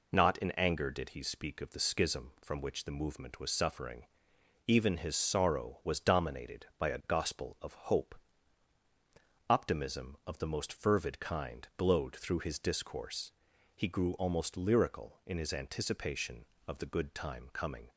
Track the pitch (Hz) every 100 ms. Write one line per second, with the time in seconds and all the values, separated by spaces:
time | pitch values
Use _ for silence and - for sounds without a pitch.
0 | _ 92 90 - 92 - 90 78 69 67
1 | 67 - 67 - 78 - 78 73 - -
2 | 85 - 65 - - 73 67 - - 71
3 | 76 - 64 - - - 82 - 62 60
4 | - _ _ _ _ _ - 117 107 82
5 | 78 - - 101 92 71 60 - - 78
6 | - 90 82 65 60 - - _ 78 67
7 | - 82 - - 62 - 82 - - 90
8 | - - _ _ _ _ _ _ _ _
9 | _ _ _ _ - 117 - 82 67 69
10 | 64 71 - 87 80 78 - - 107 104
11 | 80 - - 80 65 58 - - 92 87
12 | 64 - - 85 82 76 - 80 - 67
13 | 58 - - _ _ _ _ _ 98 95
14 | 90 - 92 85 - - 92 117 85 -
15 | - - - 87 80 69 67 - - 110
16 | 80 69 - 58 - _ - 76 73 87
17 | 73 - 78 60 60 - 82 58 58